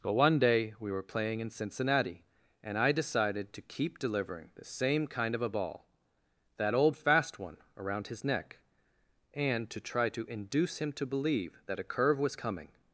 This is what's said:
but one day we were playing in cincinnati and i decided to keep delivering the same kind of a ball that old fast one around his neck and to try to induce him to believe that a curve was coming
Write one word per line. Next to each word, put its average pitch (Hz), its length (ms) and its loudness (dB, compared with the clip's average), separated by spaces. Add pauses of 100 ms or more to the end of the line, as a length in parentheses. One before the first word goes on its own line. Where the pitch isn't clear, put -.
but 101 120 -2
one 143 260 6
day 113 400 4
we 107 120 -4
were 95 120 -2
playing 110 380 -4
in 113 100 -6
cincinnati 123 720 -2 (400)
and 104 140 -4
i 123 140 4
decided 107 600 0
to - 80 -12
keep - 380 -6
delivering 95 560 -2
the - 100 -16
same 143 420 0
kind 117 280 -2
of 113 60 -2
a 117 80 0
ball 98 360 -4 (720)
that 107 160 2
old 143 240 4
fast 151 400 2
one 87 200 -10 (200)
around 101 300 -4
his - 160 -8
neck 127 340 -2 (760)
and 123 360 -2
to - 100 -8
try 117 300 0
to 117 160 -4
induce 120 540 -2
him 151 140 -2
to 143 120 -4
believe 135 600 -2
that 92 140 -4
a 92 60 -6
curve 139 320 2
was 139 180 0
coming 95 380 -6 (220)